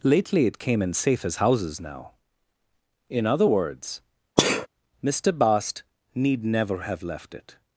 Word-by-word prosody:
Lately 175 +5 +4
it - - -4
came 120 -5 0
in 90 -2 -2
safe 130 +5 +1
as 85 - -3
houses 95 -12 +1
now." 70 -6 -14 0.9
"In 120 -3 -2
other 210 - +4
words, 65 - 0 1.0
Mister 140 +8 +1
Bast 110 - +1 0.3
need 130 -1 0
never 110 -4 -1
have - - -6
left - - -10
it." - - -18
110 Hz, 140 wpm, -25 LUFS, 95-135 Hz, 1.0 s, Lately